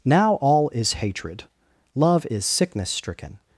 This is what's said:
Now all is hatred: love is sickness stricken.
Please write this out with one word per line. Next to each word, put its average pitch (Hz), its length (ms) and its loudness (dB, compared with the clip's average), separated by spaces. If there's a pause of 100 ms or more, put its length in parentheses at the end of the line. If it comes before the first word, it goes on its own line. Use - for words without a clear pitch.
Now 196 320 4
all 147 340 2
is 113 240 -2
hatred: 98 500 -8 (500)
love 165 360 2
is 104 160 -4
sickness - 440 -2
stricken. - 500 -10 (180)